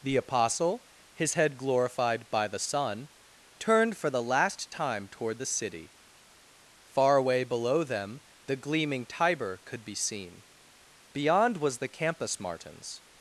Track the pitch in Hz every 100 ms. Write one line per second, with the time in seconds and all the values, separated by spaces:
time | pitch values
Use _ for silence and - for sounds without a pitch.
0 | 135 131 - 127 113 - 165 233 - -
1 | - - 156 170 156 131 135 123 123 -
2 | 120 113 113 113 107 98 - 143 135 104
3 | 143 - - - - - - 220 226 202
4 | 151 127 120 131 185 - - - 139 107
5 | 98 - 113 113 135 - 107 87 80 -
6 | - - - - - - - - - -
7 | 135 139 131 127 123 120 117 151 147 110
8 | 98 127 - - - 135 139 160 151 135
9 | 117 - 170 165 107 92 - 120 110 98
10 | - 107 90 90 - - - - - -
11 | - 139 147 180 240 190 143 120 131 -
12 | 160 160 113 - 95 82 78 80 - -
13 | - -